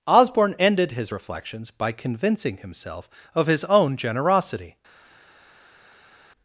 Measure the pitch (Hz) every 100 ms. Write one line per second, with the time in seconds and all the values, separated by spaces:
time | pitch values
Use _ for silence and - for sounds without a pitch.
0 | - 208 254 240 208 180 190 190 175 120
1 | 110 101 - 82 - 113 113 _ 110 113
2 | 131 113 202 220 131 95 95 82 92 82
3 | - - - 160 160 156 170 208 156 131
4 | 120 117 156 190 - 101 87 _ _ _
5 | _ _ _ _ _ _ _ _ _ _
6 | _ _ _ _